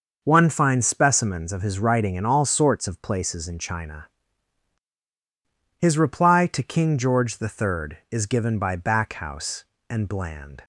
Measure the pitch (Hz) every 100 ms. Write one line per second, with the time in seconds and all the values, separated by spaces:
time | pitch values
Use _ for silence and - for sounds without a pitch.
0 | _ _ - 160 165 - 139 127 - -
1 | 143 - 110 87 85 95 104 95 113 117
2 | 104 90 107 143 139 - 147 117 - 87
3 | - 98 87 85 85 82 - 85 80 76
4 | - _ _ _ _ _ _ _ _ _
5 | _ _ _ _ _ _ _ _ 170 151
6 | 143 - 175 175 175 - - - 160 147
7 | 131 127 120 - 110 - 104 87 76 85
8 | _ 117 104 120 113 107 95 90 110 110
9 | 110 - 76 71 - - _ _ _ 117
10 | 101 98 87 76 71 67